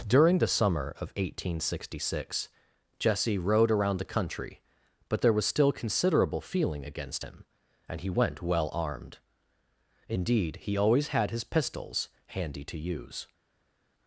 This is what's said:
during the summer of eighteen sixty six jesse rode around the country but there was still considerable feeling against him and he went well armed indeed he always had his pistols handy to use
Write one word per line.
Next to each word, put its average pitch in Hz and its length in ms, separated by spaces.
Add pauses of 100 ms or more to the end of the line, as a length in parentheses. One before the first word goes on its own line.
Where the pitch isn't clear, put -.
during 160 320
the 120 80
summer 78 520
of - 160
eighteen 87 440
sixty - 560
six - 340 (480)
jesse 107 400
rode 107 320
around 101 280
the 90 80
country - 560 (480)
but 107 120
there 117 120
was 104 120
still 143 260
considerable 110 720
feeling 87 420
against 69 420
him - 240 (440)
and 82 120
he 95 100
went 92 320
well 85 300
armed 73 440 (920)
indeed 92 500
he 101 200
always 113 320
had 107 220
his 117 120
pistols - 680 (180)
handy 76 380
to - 120
use 78 500 (800)